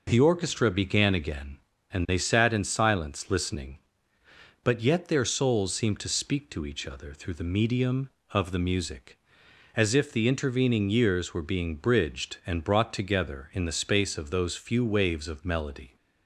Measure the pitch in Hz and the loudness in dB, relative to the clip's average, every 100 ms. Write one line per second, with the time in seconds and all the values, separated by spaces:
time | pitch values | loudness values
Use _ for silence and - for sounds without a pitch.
0 | - 117 147 175 165 - 117 92 95 104 | 4 6 6 4 -2 0 2 2 2 4
1 | 101 92 76 73 71 69 _ _ _ 98 | 4 2 -2 -8 -12 -16 _ _ _ -4
2 | 87 92 - 117 117 107 90 - 110 98 | 0 0 2 4 4 2 -2 2 2 2
3 | 76 - - 92 - 73 65 67 _ _ | -2 -10 -2 -2 -2 -6 -10 -16 _ _
4 | _ _ _ - - _ - 110 113 170 | _ _ _ -20 -20 _ -2 2 2 0
5 | - 156 113 - 135 113 95 - 110 98 | 0 0 0 0 2 2 0 -2 -2 -2
6 | - - - 143 - 92 73 71 - 69 | -4 -4 -2 -6 -4 -8 -8 -8 -12 -12
7 | 73 69 - 85 85 98 113 123 127 131 | -16 -12 -10 -6 -2 0 0 0 0 -2
8 | 135 _ _ 104 90 92 90 90 82 67 | -6 _ _ 0 0 0 0 0 -2 -10
9 | - - _ _ - - - - 107 135 | -18 -20 _ _ -20 -20 -8 0 2 2
10 | 135 117 113 135 139 123 127 117 98 113 | 0 0 2 2 -2 2 2 2 2 4
11 | 110 90 85 90 78 95 85 76 117 120 | 4 2 -2 -6 -4 -2 -2 -2 2 2
12 | 76 62 - - - 87 78 104 - - | 2 -4 -12 -10 -4 -4 2 2 2 -4
13 | 98 98 80 67 69 98 85 - - 101 | 0 0 0 -8 -8 -6 -4 -4 0 0
14 | 95 - 76 92 87 - - 117 120 104 | 0 -6 -4 -2 -2 -6 -4 -2 0 2
15 | 95 80 78 78 90 82 73 71 - _ | 0 0 -8 -8 -4 -4 -4 -10 -18 _
16 | _ _ | _ _